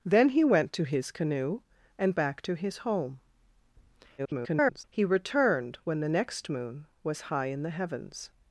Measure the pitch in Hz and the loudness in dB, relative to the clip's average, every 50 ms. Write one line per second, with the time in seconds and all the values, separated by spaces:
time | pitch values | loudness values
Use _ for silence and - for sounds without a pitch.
0 | _ 180 190 220 262 285 254 311 320 285 208 160 147 - - - 165 131 147 135 | _ 4 6 6 6 6 6 4 6 6 6 4 4 2 -2 -4 -2 0 0 -2
1 | 131 - - - 165 151 147 135 131 143 185 247 _ _ _ _ _ _ _ - | -2 -4 -4 -2 -2 0 0 0 -2 -2 -4 -6 _ _ _ _ _ _ _ 0
2 | 196 190 185 185 151 139 139 - - - 180 156 190 196 - - - 240 214 185 | 0 0 2 0 -2 -2 -4 -6 -6 -6 -4 -4 -4 -6 -6 -6 -4 -2 -2 0
3 | 147 127 135 131 _ _ _ _ _ _ _ _ _ _ _ - _ _ _ _ | -2 -4 -8 -14 _ _ _ _ _ _ _ _ _ _ _ -20 _ _ _ _
4 | - - - - 135 - 147 127 120 - 160 151 294 262 - - - _ _ - | -20 -20 -8 -8 -6 -4 -4 -6 -2 0 2 2 2 2 0 -4 -20 _ _ -2
5 | 208 180 190 190 190 - - 285 269 233 170 131 123 120 127 - _ 170 156 156 | 2 2 2 0 0 0 2 4 4 4 4 2 0 -6 -10 -8 _ -4 -2 0
6 | 151 151 156 180 247 - - - - - 147 127 123 117 120 147 151 _ _ _ | 0 2 2 0 0 -2 -6 -12 -6 -6 -4 -4 -4 -8 -10 -12 -16 _ _ _
7 | _ 160 151 - - - 160 139 131 131 135 139 147 165 156 170 190 170 151 - | _ -4 -4 -4 -6 -4 -2 -2 -2 -2 -4 -4 -6 -6 -4 -6 -6 -4 -6 -8
8 | - - - - - - _ _ _ _ | -8 -12 -14 -16 -16 -16 _ _ _ _